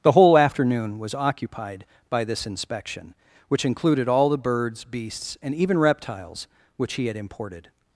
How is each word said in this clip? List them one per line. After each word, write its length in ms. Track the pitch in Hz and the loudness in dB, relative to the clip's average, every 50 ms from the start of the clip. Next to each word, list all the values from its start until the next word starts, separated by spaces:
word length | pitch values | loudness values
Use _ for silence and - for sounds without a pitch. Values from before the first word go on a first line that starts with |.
| _ | _
The 100 | 156 123 | 6 8
whole 220 | 180 190 175 165 | 8 8 8 8
afternoon 600 | 151 147 143 - - 135 123 123 120 113 107 104 | 6 6 4 2 0 0 0 0 0 -4 -6 -8
was 160 | 110 110 107 127 | -8 -8 -8 -6
occupied 720 | 139 139 143 139 - 123 110 - - 110 101 101 95 - _ _ _ _ _ | -2 -2 -2 -2 -4 -10 -10 -10 -10 -10 -10 -12 -14 -16 _ _ _ _ _
by 140 | 127 120 113 | -4 -4 -2
this 240 | 107 113 - - | -2 -6 -6 -6
inspection, 640 | 110 98 92 - _ 117 104 - - - 95 85 82 - _ _ _ _ _ _ _ | -8 -8 -10 -8 _ -10 -10 -10 -12 -14 -14 -14 -18 -20 _ _ _ _ _ _ _
which 160 | 143 - - | -2 0 0
included 440 | 135 117 - - 165 151 135 123 123 | -2 -2 2 2 2 2 2 2 2
all 200 | 123 131 143 143 | 4 4 4 2
the 80 | 147 | 2
birds, 460 | 139 123 127 123 120 120 117 113 113 - | -2 -2 -2 -2 -2 -2 -4 -6 -10 -16
beasts, 540 | - 117 120 113 107 - - - - - _ | -12 -10 -10 -10 -10 -10 -12 -12 -12 -14 _
and 120 | - 139 143 | -10 -8 -2
even 240 | 160 185 185 196 | -2 0 0 2
reptiles 720 | 165 151 151 143 - - - 110 95 92 85 82 - - _ _ _ _ _ _ | 4 4 4 2 2 -4 -10 -10 -10 -12 -14 -16 -16 -18 _ _ _ _ _ _
which 160 | - 127 - - | -6 -4 -4 -2
he 120 | - 127 | -4 -4
had 120 | 117 107 | -4 -4
imported. 520 | 107 104 95 - - 110 101 90 85 _ - _ _ _ _ _ | -6 -10 -12 -10 -10 -10 -10 -10 -16 _ -20 _ _ _ _ _